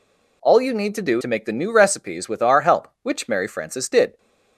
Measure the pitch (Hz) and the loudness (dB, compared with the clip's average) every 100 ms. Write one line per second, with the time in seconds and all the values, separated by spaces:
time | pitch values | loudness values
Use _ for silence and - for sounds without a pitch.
0 | _ _ _ _ 135 214 262 226 208 208 | _ _ _ _ 4 4 4 -2 -4 -4
1 | 175 117 127 110 113 110 190 226 196 - | -2 -2 0 -4 -4 -6 0 4 4 0
2 | - 85 92 107 117 139 156 120 - _ | -8 -10 -8 -2 2 2 4 0 -2 _
3 | - - - 202 208 - 78 131 - - | -8 -8 -4 -4 -4 -8 -10 -10 -2 0
4 | 107 _ _ _ _ | 0 _ _ _ _